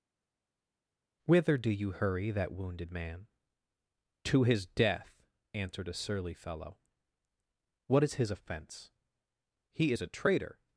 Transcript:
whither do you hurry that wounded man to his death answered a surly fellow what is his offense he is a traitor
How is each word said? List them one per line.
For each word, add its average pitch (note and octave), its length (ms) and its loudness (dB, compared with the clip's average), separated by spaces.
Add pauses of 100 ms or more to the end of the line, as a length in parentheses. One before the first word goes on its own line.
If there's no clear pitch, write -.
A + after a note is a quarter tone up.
(1200)
whither D#3+ 320 6
do A2+ 120 0
you G2+ 220 0
hurry F#2+ 400 0
that G2+ 200 -2
wounded F2+ 400 -8
man F2 360 -10 (960)
to C3+ 180 4
his A2+ 220 2
death - 640 -2 (260)
answered F#2+ 340 -6
a E2+ 60 -8
surly F2+ 400 -4
fellow E2 460 -10 (1040)
what C#3 180 4
is D3 120 -2
his A2+ 160 0
offense - 600 -10 (760)
he D#3 240 0
is A#2+ 100 0
a F2+ 60 -4
traitor - 540 0 (160)